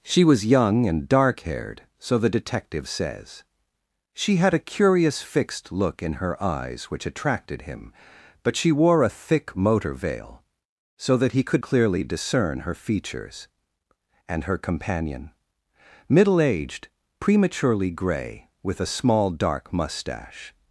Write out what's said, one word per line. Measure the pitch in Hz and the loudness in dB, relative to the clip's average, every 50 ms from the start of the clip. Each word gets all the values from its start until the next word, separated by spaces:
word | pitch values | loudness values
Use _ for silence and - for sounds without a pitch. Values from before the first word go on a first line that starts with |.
| _ | _
"She | - - 180 180 | 0 2 4 6
was | 160 143 107 101 | 6 6 4 4
young | 110 135 131 120 101 104 120 123 | 4 4 4 6 4 4 2 2
and | 98 82 78 69 | 2 0 -2 0
dark | - 131 131 135 131 - - | 2 2 4 4 2 0 -2
haired, | - 85 71 60 55 53 55 - _ _ _ _ | -8 -8 -8 -8 -10 -12 -14 -16 _ _ _ _
so | - - 127 | -4 -2 -2
the | 117 107 110 | 0 0 0
detective | 101 113 - - - 107 _ _ - 76 67 - | 0 -2 -4 -4 -8 -8 _ _ -10 -10 -8 -8
says. | - - 92 73 57 50 - - - - _ _ _ _ _ _ _ _ _ _ _ _ _ _ _ | -8 -6 -6 -6 -8 -12 -16 -20 -20 -20 _ _ _ _ _ _ _ _ _ _ _ _ _ _ _
She | - - - 202 | -6 0 0 2
had | 170 180 190 170 | 4 4 2 2
a | 160 _ | 0 _
curious | - - - 208 196 185 180 165 151 - - | -6 0 2 4 4 6 6 4 2 0 -2
fixed | - - - 151 120 - - - _ - | -12 -2 -2 -2 -2 -2 -8 -14 _ -8
look | 82 92 101 82 - - 92 | -2 -2 -2 -2 -2 -4 -6
in | 82 78 | -6 -6
her | - 92 90 82 - 98 | -4 -4 -6 -4 -4 -4
eyes | 95 78 67 62 64 62 58 - | -4 -4 -4 -6 -8 -10 -12 -10
which | - 76 71 - | -10 -10 -8 -8
attracted | - - - - 151 123 101 _ - 71 - - | -10 -10 -6 -4 -4 -4 -4 _ -10 -12 -12 -10
him, | - 65 53 - 57 _ _ - - - - - - _ _ _ | -14 -14 -14 -16 -20 _ _ -20 -20 -20 -20 -20 -20 _ _ _
but | 120 117 | -2 -2
she | - - 170 | 2 2 2
wore | 151 139 160 175 170 160 127 | 4 4 4 4 6 4 4
a | 101 | 2
thick | - - - - 160 151 _ - - | 0 -6 -2 0 0 0 _ -4 -4
motor | 92 95 107 113 104 - 80 67 | 0 2 4 4 2 0 -4 -8
veil, | 64 - 82 64 57 53 55 58 - _ _ _ _ _ _ _ _ _ _ _ | -4 -6 -6 -6 -6 -10 -16 -20 -20 _ _ _ _ _ _ _ _ _ _ _
so | _ - - 131 | _ 0 2 2
that | 120 131 123 | 2 2 2
he | - 135 123 | 0 0 0
could | - - 143 | 0 -2 -2
clearly | - - 143 123 117 104 90 87 73 | 0 0 2 2 4 4 2 0 -2
discern | 62 82 - - - - 131 101 80 67 64 | -4 -6 -6 -4 -2 0 0 0 0 -2 -4
her | - - 82 | -6 -6 -8
features." | - - - 107 92 - - - 62 52 50 - - - _ _ _ _ _ _ _ _ _ _ _ _ _ _ _ _ | -6 -4 -4 -4 -4 -4 -8 -12 -12 -12 -12 -16 -20 -20 _ _ _ _ _ _ _ _ _ _ _ _ _ _ _ _
"And | - 85 82 73 | -6 -6 -6 -4
her | 95 95 | -4 -6
companion?" | - - - 87 76 - - 95 82 82 78 67 65 73 78 _ _ _ _ _ _ _ _ _ _ _ _ - _ _ | -4 -4 -6 -6 -4 -4 -4 -4 -4 -4 -6 -8 -10 -14 -16 _ _ _ _ _ _ _ _ _ _ _ _ -20 _ _
"Middle | _ 131 170 214 202 190 170 | _ 4 6 6 6 4 2
aged, | 156 139 104 80 71 67 - - - _ _ _ _ _ _ | 2 2 0 -2 -4 -8 -10 -16 -18 _ _ _ _ _ _
prematurely | _ - - 104 107 101 180 - - - 131 113 101 95 92 | _ 0 2 4 4 2 2 0 0 0 0 2 2 0 -2
gray, | 85 80 92 92 82 69 62 58 55 55 _ _ _ _ | -2 -2 -2 -2 -2 -2 -4 -10 -12 -16 _ _ _ _
with | - 98 90 - | -6 -6 -4 -4
a | 92 | -4
small | - - - - 127 110 107 101 95 | -6 -6 0 2 2 4 4 2 0
dark | 85 76 104 85 73 67 _ - | 0 -2 -2 -2 -2 -4 _ -6
mustache." | - 87 78 76 - - - - 62 55 55 - - - - - _ _ _ _ | -4 -4 -4 -4 -6 -10 -8 -8 -10 -10 -12 -16 -18 -18 -20 -20 _ _ _ _